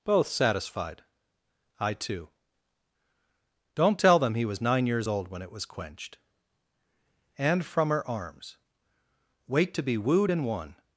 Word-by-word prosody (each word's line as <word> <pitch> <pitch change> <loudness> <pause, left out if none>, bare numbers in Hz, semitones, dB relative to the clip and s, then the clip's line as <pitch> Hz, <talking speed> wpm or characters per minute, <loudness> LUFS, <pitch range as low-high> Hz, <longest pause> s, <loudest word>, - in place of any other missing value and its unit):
Both 205 -1 +3
satisfied. 110 -9 -1 0.8
I 105 +1 -1
too. 95 -6 -7 1.5
Don't 190 +5 +3
tell 180 -3 +8
them 120 -6 0
he 115 0 0
was 100 -3 -5
nine 125 +2 +2
years 115 -2 -1
old 100 -4 -3
when 95 -1 -11
it 95 - -13
was - - -7
quenched. - - -13 1.2
And 165 +6 +2
from 160 -1 0
her 150 0 0
arms. 85 - -9 0.9
Wait 160 +8 +1
to 160 - -2
be 125 -5 -1
wooed 180 - +3
and 170 -5 0
won. 95 - -6
120 Hz, 140 wpm, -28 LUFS, 105-160 Hz, 1.5 s, tell